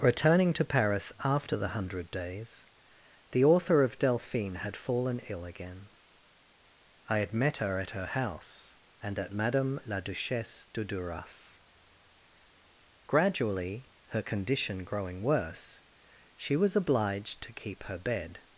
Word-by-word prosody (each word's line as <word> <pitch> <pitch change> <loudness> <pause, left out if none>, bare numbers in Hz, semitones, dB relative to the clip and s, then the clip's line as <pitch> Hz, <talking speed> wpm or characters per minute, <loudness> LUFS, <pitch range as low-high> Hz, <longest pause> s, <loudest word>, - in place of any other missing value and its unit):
Returning 155 +8 +7
to 160 +1 +3
Paris 105 -8 +3
after 140 +1 +1
the 105 0 -1
Hundred 90 -3 -5
Days, 95 +5 -7 0.7
the 125 +2 +6
author 170 -1 +7
of 130 - -1
Delphine 120 -6 0
had 100 +3 -5
fallen 125 -1 -1
ill 85 - -7
again; 90 +3 -12 1.2
I 110 -1 +2
had 105 +1 -2
met 135 +7 +3
her 95 -3 0
at 95 - -4
her 95 -1 -5
house 125 +1 -4 0.3
and 100 0 -4
at 100 0 -5
Madame 135 +6 +1
la 100 -4 -3
Duchesse 115 +5 -3
de 110 - -4
Duras'. 90 -4 -7 1.5
Gradually, 120 - +1 0.2
her 110 -1 -2
condition 100 -3 -1
growing 95 -2 -5
worse, 125 - 0 0.5
she 140 - 0
was 200 +5 +4
obliged 110 - +1
to - - -7
keep - - -10
her - - -7
bed. - - -4
110 Hz, 130 wpm, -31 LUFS, 95-135 Hz, 1.5 s, Returning